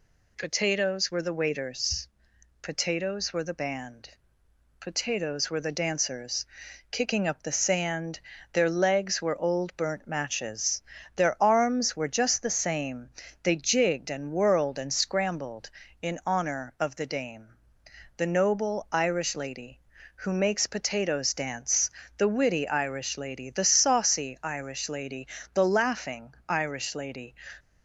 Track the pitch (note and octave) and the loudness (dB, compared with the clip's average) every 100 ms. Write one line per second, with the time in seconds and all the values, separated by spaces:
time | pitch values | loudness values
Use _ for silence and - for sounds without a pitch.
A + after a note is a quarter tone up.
0 | _ _ _ - F3 - G#3 G3 G3 F#3+ | _ _ _ -10 -4 0 2 2 0 0
1 | - F3 E3+ D#3+ D#3 C#3+ C3+ B2+ - - | -2 0 -2 0 0 0 -6 -4 -4 -4
2 | - _ _ _ _ _ - D3+ F3 E3+ | -8 _ _ _ _ _ -10 -4 -2 -2
3 | F#3+ G3+ G3+ E3+ D#3+ E3+ C#3+ C3 B2+ A#2 | -2 -4 -4 -4 -4 -4 -4 -4 -8 -14
4 | - - _ _ _ _ _ _ - - | -20 -20 _ _ _ _ _ _ -8 -6
5 | - A3 D#3 D3 - D#3+ D#3 D3 E3 D#3 | -2 -2 -2 -4 -2 -2 -2 -2 -2 0
6 | - B2 A#2+ - - - - - _ - | -4 -4 -6 -8 -8 -16 -18 -20 _ -4
7 | A#3+ G#3+ F3+ D3+ D#3 - - F3+ E3+ E3 | 0 2 0 -2 -4 -2 2 2 0 -2
8 | E3 D#3+ - - - F3 E3 F3 F#3+ G3 | -4 -8 -14 -20 -2 2 4 6 6 4
9 | F#3+ - E3 D#3 F3 F3 F3+ - D#3+ D#3 | 2 -2 -2 0 2 2 0 -2 -2 -2
10 | - D#3 C#3+ - A#2 A2 - - - - | -4 -4 -2 -4 -4 -2 -2 -2 -8 -20
11 | - - F3 - G#3+ A3+ A#3+ B3 A#3 - | -12 2 2 6 6 6 6 2 0 0
12 | D3+ A3+ B3 - A#3 - F3 D#3 C#3 B2+ | -2 2 2 2 0 -2 0 -2 -2 -6
13 | A#2+ - - - F3+ E3 - B3 A3+ C3+ | -12 -18 -20 -2 0 2 2 4 4 2
14 | - C#3 C#3+ E3 G#3 F3+ C#3+ C#3 C3+ - | -4 -6 -4 2 6 6 4 -2 -4 -2
15 | - F#3+ F#3+ E3 C3 A2+ - - - - | 0 0 0 -2 -6 -8 -14 -20 -20 -6
16 | E3+ E3+ - F#3 E3 C#3 B2 _ D#3 C3+ | -4 -2 0 2 0 -4 -8 _ -4 -2
17 | C#3+ D3 B2+ A2+ A2 - _ _ - - | -4 -4 -6 -12 -20 -20 _ _ -20 -20
18 | - - E3+ F3 G3 G#3 G#3+ G#3 - E3 | -20 -2 2 4 4 4 0 -2 0 2
19 | E3+ F3 D#3+ D3+ C#3 B2+ B2 C3 _ - | 2 2 -2 -4 -6 -8 -14 -18 _ -20
20 | - - F#3+ F#3 G3 G#3 - G#3 - G3+ | -20 -8 -2 2 2 2 -2 -2 -2 0
21 | F#3 C#3+ C3+ - C3+ A#2+ B2 - - - | 0 0 -2 -2 -6 -6 -2 0 0 -6
22 | - - G#3 A3 C4 E3 C#3+ D3 C#3 C3+ | -20 0 2 4 2 2 2 0 0 -4
23 | C3+ - C3+ C3 C3 - C#3+ - C4+ B3 | -6 -6 -6 -8 -6 0 4 6 6 4
24 | - - C3+ B2+ D#3+ C#3+ C3+ C3+ - C#3+ | 4 0 -2 -6 -6 -6 -6 -6 -6 -6
25 | C3+ C3 C3 - - F#3+ F#3 G#3 A#3+ A#3 | -6 -8 -10 -14 -2 4 6 6 4 0
26 | - A#2+ A#2 - - E3 D3+ C#3 - D3 | -6 -8 -12 -18 -2 0 0 -2 -6 -6
27 | C#3 C3 B2 - - - _ _ | -6 -8 -12 -16 -18 -18 _ _